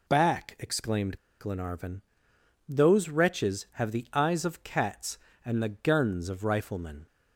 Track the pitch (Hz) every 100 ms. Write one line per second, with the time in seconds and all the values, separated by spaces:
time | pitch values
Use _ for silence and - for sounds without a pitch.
0 | _ 143 165 135 - - - - 113 107
1 | 98 95 _ _ 107 95 90 87 92 92
2 | _ _ _ _ _ _ - 139 151 208
3 | 160 151 175 180 104 98 - - 113 113
4 | - 143 151 175 170 - - 160 107 -
5 | - - _ _ 120 113 110 101 - 156
6 | 120 90 85 92 107 107 - 95 82 73
7 | 78 _ _